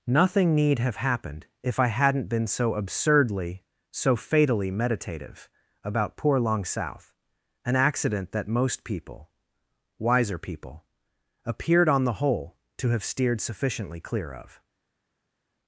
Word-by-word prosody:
Nothing 175 +5 +4
need 145 -3 +3
have 120 -2 -1
happened 115 - -3 0.2
if 125 -1 -3
I 130 - +5
hadn't 140 +3 +2
been 115 -1 -1
so 115 +2 +1
absurdly, 100 - +1 0.3
so 130 -2 +2
fatally 125 -6 +2
meditative 105 -7 -5 0.3
about 105 +1 -2
poor 145 -3 +2
Long 110 -4 0
south - - -5 0.5
an 125 +1 +1
accident 110 -8 +1
that 110 -2 -4
most 125 +4 0
people, 100 -8 -9 0.7
wiser 115 -4 +2
people, - - -12 0.6
appeared 170 +9 +3
on 135 -3 +3
the 125 - +1
whole 120 - -2 0.2
to 125 - -1
have 120 -4 0
steered 120 -2 0
sufficiently 110 -6 -3
clear - - -6
of. - - -17
120 Hz, 130 wpm, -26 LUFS, 105-135 Hz, 0.7 s, I